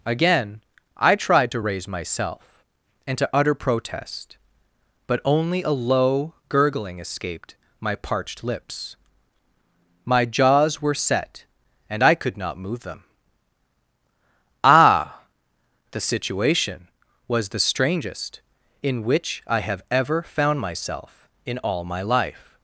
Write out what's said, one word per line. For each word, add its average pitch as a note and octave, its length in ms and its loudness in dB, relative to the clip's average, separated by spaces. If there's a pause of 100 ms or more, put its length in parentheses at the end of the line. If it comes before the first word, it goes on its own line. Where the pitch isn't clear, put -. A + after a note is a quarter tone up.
Again A#2+ 560 0 (360)
I E3 180 4
tried D3 360 2
to B2 80 -4
raise G2+ 300 -4
myself, - 760 -8 (440)
and C3+ 120 -4
to - 160 0
utter C#3+ 200 4
protest, - 800 -6 (720)
but B2 160 0
only E3 380 2
a D3+ 100 -2
low C3 640 2 (140)
gurgling A#2 520 0
escaped - 560 -10 (240)
my G#2+ 160 -2
parched - 480 -6
lips. - 520 -8 (1120)
My B2 200 2
jaws C#3 560 4
were C#3+ 120 0
set - 520 -4 (440)
and G#2+ 140 0
I D3+ 120 6
could B2 200 -4
not F2+ 220 -6
move G2 240 -8
them. - 220 -12 (1600)
Ah! C3 580 6 (680)
the A2 100 -6
situation G2+ 880 -2 (380)
was A#2 220 -2
the G#2+ 100 -6
strangest C3+ 840 -2 (400)
in B2+ 220 -4
which C3 440 -2
I A2+ 140 0
have F#2+ 300 -6
ever C3+ 320 -2
found D3 360 -2
myself - 680 -8 (180)
in B2 140 -6
all F2+ 260 -4
my F2 160 -6
life. G#2 500 -2 (120)